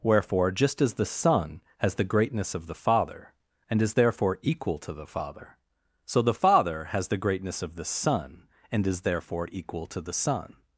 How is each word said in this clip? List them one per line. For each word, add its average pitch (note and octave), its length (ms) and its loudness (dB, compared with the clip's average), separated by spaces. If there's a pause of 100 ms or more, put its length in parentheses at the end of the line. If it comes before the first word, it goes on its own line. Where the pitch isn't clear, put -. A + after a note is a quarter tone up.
Wherefore, G2 480 4
just C3 300 0
as C3 140 2
the G#2+ 100 0
Son F2+ 560 0 (160)
has - 180 0
the G#2 80 0
greatness G#2 520 0
of E2 120 -8
the - 80 -8
Father, G#2+ 580 0 (360)
and A2 120 2
is A2 120 2
therefore A2+ 480 2
equal A#2+ 380 -2
to - 140 -10
the D2+ 140 -10
Father, D2+ 500 -10 (480)
so - 160 2
the A#2 120 2
Father G2 540 4
has F#2+ 240 -4
the G#2 80 0
greatness F#2+ 440 -2
of E2 140 -8
the E2 100 -10
Son, - 600 -4 (240)
and G#2 160 0
is F#2 140 0
therefore E2+ 500 -4
equal E2 360 -8
to - 140 -8
the E2+ 120 -10
Son. - 420 -4 (220)